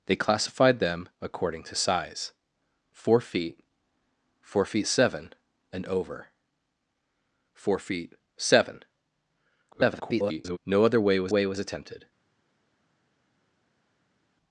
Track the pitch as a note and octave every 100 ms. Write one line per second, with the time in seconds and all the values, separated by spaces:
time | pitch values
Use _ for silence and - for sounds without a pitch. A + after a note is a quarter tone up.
0 | - F#2+ - G#2+ - - C3 A#2+ F2 E2+
1 | F2+ _ - - F2+ D#2+ - - - F2
2 | D#2 - - _ _ _ _ _ _ -
3 | - A#2+ - G2 E2 - _ _ _ _
4 | _ _ _ _ - G2+ F#2+ A2 G2 -
5 | A#2+ D#2 E2+ - _ _ _ F#2+ - F#2+
6 | D2+ C2 - _ _ _ _ _ _ _
7 | _ _ _ _ _ _ - F#2+ - F2+
8 | E2+ _ _ - - B2 - - - _
9 | _ _ _ _ _ _ _ - A#2+ -
10 | - A2+ G2+ D#2 F#2 F2+ - G2 A2+ A#2
11 | G2+ F#2+ F#2 G2+ G2 G2 G2 D#2+ - -
12 | - _ _ _ _ _ _ _ _ _
13 | _ _ _ _ _ _ _ _ _ _
14 | _ _ _ _ _